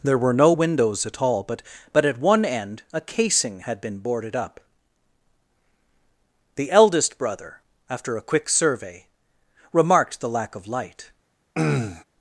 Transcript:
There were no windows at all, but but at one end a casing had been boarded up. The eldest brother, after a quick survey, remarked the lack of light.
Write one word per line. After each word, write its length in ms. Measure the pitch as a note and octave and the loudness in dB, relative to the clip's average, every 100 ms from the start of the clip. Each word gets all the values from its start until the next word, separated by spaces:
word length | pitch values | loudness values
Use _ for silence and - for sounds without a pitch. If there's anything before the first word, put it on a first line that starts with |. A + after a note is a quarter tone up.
There 140 | C#3 C3 | 2 2
were 160 | B2+ | 2
no 180 | B2 D#3 | 6 6
windows 560 | E3 E3 D3+ A2+ G2+ | 6 2 2 0 0
at 160 | A2 - | -8 -2
all, 220 | C3 G#2+ | -2 -2
but 180 | G2 A#2+ - - - | -4 -10 -12 -20 0
but 140 | D3+ | 2
at 140 | D3 A#2 | 2 0
one 260 | D#3 A3 | 2 2
end 380 | G3+ B2 G2+ G#2+ _ | 2 -4 -8 -14 _
a 80 | D#3+ | -10
casing 600 | - - A3+ - B2 F#2+ | -6 -2 0 0 -2 -8
had 220 | B2 G#2+ | -8 -8
been 160 | A2 G2 | -8 -8
boarded 380 | A2 A#2+ A2 | -6 -6 -4
up. 260 | - F#2+ - _ _ _ _ _ _ _ _ _ _ _ _ _ _ _ _ _ _ _ | -8 -8 -14 _ _ _ _ _ _ _ _ _ _ _ _ _ _ _ _ _ _ _
The 160 | - C#3 | -8 2
eldest 480 | G3 A3 E3+ - - | 6 6 4 -2 -4
brother, 420 | A#2+ G2 D#2+ - _ _ _ | -8 -8 -16 -20 _ _ _
after 280 | B2+ - A2 | -10 -6 -8
a 60 | |
quick 280 | - D#3 - | -2 -2 0
survey, 560 | - D#3+ B2 G2 F2+ _ _ _ _ _ _ _ | 0 0 -2 -10 -18 _ _ _ _ _ _ _
remarked 480 | E3 D#3+ F3+ B2+ - | 0 4 4 2 -6
the 100 | B2 | -4
lack 260 | A#2 A2 G#2 | -4 -6 -10
of 120 | F#2+ | -8
light. 440 | B2 F#2 - - _ _ _ _ - D#3 C#3 G#2+ E2 _ _ | -8 -8 -16 -20 _ _ _ _ -4 0 -2 -4 -10 _ _